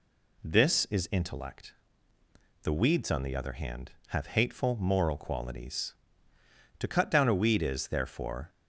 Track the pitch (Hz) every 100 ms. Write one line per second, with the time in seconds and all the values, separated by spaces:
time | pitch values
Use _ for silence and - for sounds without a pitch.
0 | _ _ _ _ 92 95 147 - - 101
1 | 90 95 82 67 67 - - _ _ _
2 | _ _ _ _ _ _ - 76 123 165
3 | - 71 67 67 67 64 67 60 62 -
4 | _ 80 - - - - 127 117 92 95
5 | 82 73 - 65 62 64 60 - - _
6 | _ _ _ _ _ - _ _ 120 -
7 | - 151 131 95 113 107 76 65 - 73
8 | 64 - 60 60 73 _